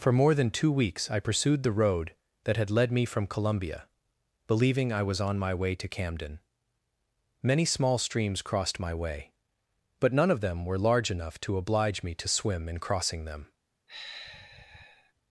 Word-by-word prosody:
For 130 - +4
more 135 +5 +6
than 140 -6 +2
two 155 +8 +2
weeks 125 - 0
I 105 +1 -2
pursued 140 +7 +3
the 120 -5 0
road 90 -7 +1 0.3
that 110 0 +1
had 105 -2 -1
led 120 +3 +3
me 125 0 +2
from 110 -4 -3
Columbia, 105 -6 -3 0.6
believing 125 +2 +2
I 100 - 0
was 100 -2 -1
on 100 0 -1
my 95 -1 -1
way 95 +1 -1
to 95 - -7
Camden. 80 -5 -7 1.0
Many 135 +7 +3
small 130 -5 +3
streams 105 -5 -1
crossed 100 -3 -2
my 85 -1 -5
way, 80 -3 -7 0.7
but 130 - +3
none 150 +6 +5
of 160 - +2
them 85 -4 -3
were 95 +1 -2
large 115 +3 +3
enough 85 -5 -7
to 100 - -3
oblige 105 +1 0
me 90 -2 -6
to - - -8
swim 90 -7 0
in 85 - -7
crossing 85 -3 -2
them. 75 -2 -12
105 Hz, 170 wpm, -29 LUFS, 90-120 Hz, 1.0 s, more